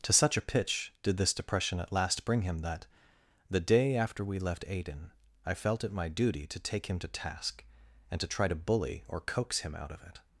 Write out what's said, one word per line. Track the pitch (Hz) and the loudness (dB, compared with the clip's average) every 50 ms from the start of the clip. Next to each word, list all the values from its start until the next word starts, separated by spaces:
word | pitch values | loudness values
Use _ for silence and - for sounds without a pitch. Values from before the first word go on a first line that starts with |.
| - | 4
To | - 107 | 6 6
such | - 156 147 - | 6 6 6 2
a | - | 0
pitch | - - - 127 98 - - - - - _ _ - | -2 2 0 0 2 2 -2 -4 -4 -10 _ _ 0
did | 101 95 | 0 2
this | 92 95 - - | 4 2 2 2
depression | - - - - 95 - - 92 87 | -2 -2 0 0 0 2 0 -2 -2
at | 85 - | -4 0
last | - 95 92 92 - - - | 0 2 2 2 0 -2 0
bring | - 117 120 | 0 2 2
him | 95 90 85 80 | 2 0 -2 -2
that, | 80 85 82 - - - - _ _ _ _ _ _ _ _ _ _ _ | -2 -4 -4 -6 -8 -18 -20 _ _ _ _ _ _ _ _ _ _ _
the | 98 92 | 0 0
day | 82 - 113 120 131 139 131 | 6 6 6 6 6 4 2
after | 117 113 110 - - 101 | 2 0 0 -2 -4 -4
we | 101 98 95 | -2 -2 -2
left | 92 90 85 - - | 0 -2 -2 -2 -4
Aden, | - 98 92 87 - 71 71 82 - - _ - _ _ _ _ | -6 -4 -4 -4 -6 -8 -8 -12 -14 -16 _ -20 _ _ _ _
I | 85 92 | -4 -4
felt | - - 107 110 113 - | 0 2 0 2 2 -2
it | 101 101 | -4 -2
my | 95 85 82 | -2 -2 -2
duty | 80 95 120 120 78 71 73 | 0 2 2 2 2 0 -6
to | - - - | -8 -10 -8
take | - - - 101 - | -6 -4 -4 -4 -2
him | - 95 90 | -2 -2 -2
to | - | -2
task | - - - - 78 - - - - - - - - - - - - - - - - | -6 -8 -6 -6 -6 -6 -4 -6 -6 -6 -8 -20 -20 -20 -20 -20 -20 -20 -20 -8 -6
and | 87 82 | -4 -4
to | - | -4
try | - - - 101 | -4 0 2 2
to | 92 87 | 2 2
bully | 78 80 - 110 113 80 - - - - | 0 2 2 2 2 2 0 -4 -6 -8
or | - 92 87 | -8 -8 -6
coax | - - - 123 123 - - - | -4 -2 -2 -2 -2 0 -2 -2
him | - 80 76 | -2 -4 -6
out | - - 73 | -6 -8 -10
of | 76 - | -10 -12
it. | - 87 - - _ _ _ _ | -14 -18 -18 -20 _ _ _ _